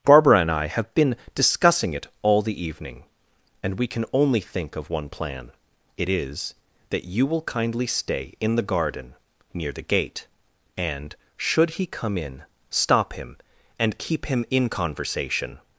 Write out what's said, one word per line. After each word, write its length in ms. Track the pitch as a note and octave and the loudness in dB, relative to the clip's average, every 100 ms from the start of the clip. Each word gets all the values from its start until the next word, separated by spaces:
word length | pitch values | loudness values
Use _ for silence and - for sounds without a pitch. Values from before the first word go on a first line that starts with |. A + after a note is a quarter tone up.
Barbara 360 | - D3+ D3+ G#2 | 10 8 10 6
and 100 | E2 | 6
I 160 | D#2 | 0
have 280 | D#2 - G#2 | -2 -4 -2
been 200 | - C#3+ A#2+ - | 2 2 0 -8
discussing 580 | - C3+ - F3 - F#2+ | 0 0 4 4 4 -2
it 140 | C#2+ - _ | -4 -8 _
all 180 | G#2+ G#2 | 2 2
the 240 | G#2+ - | 2 -4
evening, 380 | E2 - C#2+ A#1+ - _ _ _ _ _ | -6 -6 -12 -14 -20 _ _ _ _ _
and 160 | - G2 | -4 -2
we 80 | |
can 200 | B2 A#2+ A2 | -2 -2 0
only 300 | C3+ C#3+ A#2+ | 2 4 2
think 340 | - G2 D#2 | 0 -6 -4
of 140 | D#2 D2 | -8 -4
one 200 | D#2+ D2 | -4 -4
plan; 420 | - D2+ C2+ B1 _ _ _ _ | -6 -8 -8 -12 _ _ _ _
it 140 | - F2 | -6 -2
is, 460 | F#2 C2+ D2 - - _ _ _ | 0 -2 -8 -10 -12 _ _ _
that 140 | F#2 | -6
you 220 | F#2 G2 C#3 | -4 -2 0
will 160 | D#3+ | 0
kindly 440 | D#3+ A#2+ A#2 A#2 B2 | -4 -4 -2 -2 -4
stay 460 | - - C#2+ C2+ - | -4 -4 -6 -6 -4
in 160 | A2 A#2 | -2 0
the 60 | |
garden, 540 | G2+ F#2 D#2 C2+ B1+ - _ _ _ | 0 -2 -2 -4 -14 -20 _ _ _
near 200 | F2+ D2+ | -6 -6
the 80 | C#2+ | -6
gate; 480 | D2 G2+ D2+ - - _ _ _ _ - | 0 0 0 -10 -16 _ _ _ _ -6
and, 380 | E2+ C#2+ D2 - _ - | -6 -6 -10 -14 _ -8
should 360 | - - E3 | -2 2 2
he 140 | - F#3 | 0 -6
come 300 | - A2 G2 | -4 -4 -4
in, 280 | D2 C2+ - _ _ | -4 -10 -18 _ _
stop 420 | - - B2 G2 | -4 2 2 2
him, 240 | - B1 - _ _ _ - | -8 -12 -16 _ _ _ 0
and 200 | A2+ - | 0 0
keep 300 | - D#3+ - | -4 -4 0
him 180 | C3 A#2 | -2 0
in 200 | C3 B2 | 0 0
conversation. 880 | - E2 D2 C#2+ E2 C#2 - B1+ - _ | 0 -2 -2 -6 -6 -4 -4 -6 -12 _